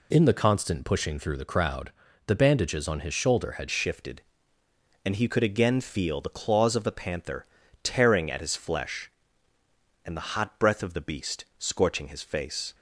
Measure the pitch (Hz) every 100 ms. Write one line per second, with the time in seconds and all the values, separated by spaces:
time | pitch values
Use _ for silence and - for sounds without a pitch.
0 | _ 151 156 139 110 104 - 73 - 98
1 | - 73 - 69 67 92 80 67 - _
2 | _ _ - 101 139 143 87 78 78 76
3 | 78 - 131 120 - - 69 - - -
4 | - - _ _ _ _ _ _ _ _
5 | 98 101 120 - 113 101 117 127 - 104
6 | 87 73 - - - 107 113 113 107 -
7 | - 87 - 67 - _ _ _ - -
8 | 120 98 78 65 85 - - 80 - -
9 | - _ _ _ _ _ _ _ _ _
10 | - 82 - 107 107 _ 107 107 95 85
11 | 78 73 - - - _ - - 87 -
12 | 71 73 - 78 69 - - _